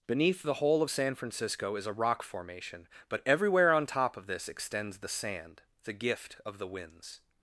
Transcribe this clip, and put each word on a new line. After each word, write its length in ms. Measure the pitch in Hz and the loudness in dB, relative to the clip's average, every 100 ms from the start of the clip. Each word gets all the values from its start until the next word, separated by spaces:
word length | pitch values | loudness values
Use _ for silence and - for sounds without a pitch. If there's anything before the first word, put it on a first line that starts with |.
| - | -2
Beneath 340 | 127 170 185 | 2 2 2
the 120 | 151 | -2
whole 260 | 135 147 156 | 0 4 4
of 100 | 156 | 2
San 260 | - 135 | 0 -2
Francisco 600 | 127 120 - 110 - 104 | -2 -8 -4 -4 -2 -4
is 100 | 104 | -4
a 80 | 101 | -4
rock 300 | 104 113 120 | 0 0 0
formation, 640 | - 95 90 90 - 87 85 - - | -4 -10 -10 -12 -12 -14 -18 -20 -6
but 120 | 110 - | -2 4
everywhere 440 | 151 208 185 175 | 4 6 6 8
on 120 | 156 | 6
top 320 | 147 135 127 - | 4 2 0 0
of 100 | 95 | -6
this 220 | 90 - | -6 -6
extends 500 | - - 107 104 98 | -10 -6 -4 -4 -8
the 100 | 101 | -8
sand, 540 | - 110 92 82 82 _ _ | -6 -4 -6 -10 -20 _ _
the 80 | - | -12
gift 480 | 101 120 110 - - | -4 -2 -4 -6 -12
of 140 | 107 101 | -12 -8
the 80 | 95 | -8
winds. 540 | 95 82 82 - - _ _ | -8 -10 -16 -18 -18 _ _